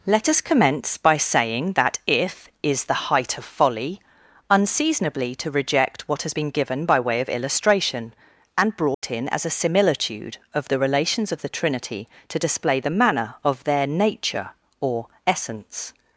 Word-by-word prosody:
Let 215 +5 +3
us 310 0 +5
commence 150 - +2
by 160 -1 +5
saying 125 +6 +1
that - - +2
if 180 -1 0
is 140 -4 0
the - - -2
height - - +2
of - - -12
folly 135 - 0 0.5
unseasonably 200 - +2
to 160 +4 -6
reject 140 -1 0
what 150 0 -2
has 160 - -4
been 150 -1 -3
given 140 +1 -2
by 165 - +5
way 120 -1 0
of 130 - -3
illustration 135 - +1 0.4
and 210 +4 +2
brought 145 -7 -2
in 120 +3 -4
as - - -1
a 165 - -3
similitude 160 - +1 0.2
of 145 -2 -3
the 135 - +1
relations 145 - +1
of 160 - -5
the - - -5
Trinity 125 -8 -4 0.2
to 160 - -3
display 160 -5 +1
the 145 +4 -3
manner 210 - +2
of 140 -2 -1
Their 145 -2 +1
Nature 200 +8 -1 0.3
or 120 -4 -3 0.2
Essence. 115 - -3
145 Hz, 165 wpm, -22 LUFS, 130-180 Hz, 0.5 s, us